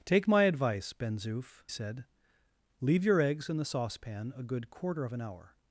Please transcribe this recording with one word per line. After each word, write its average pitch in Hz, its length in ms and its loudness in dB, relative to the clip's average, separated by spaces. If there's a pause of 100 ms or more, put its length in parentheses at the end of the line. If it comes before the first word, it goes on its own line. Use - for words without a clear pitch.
"Take 196 220 4
my 208 160 6
advice, 131 500 2
Ben 110 240 -4
Zoof," 113 480 -8
said; 110 380 -10 (760)
"leave 165 240 4
your 196 160 6
eggs 147 300 0
in 165 60 -2
the 156 80 0
saucepan 117 720 -6
a 131 80 -10
good 120 260 -6
quarter 175 340 -6
of 117 80 -6
an 123 80 -6
hour." 92 360 -12 (140)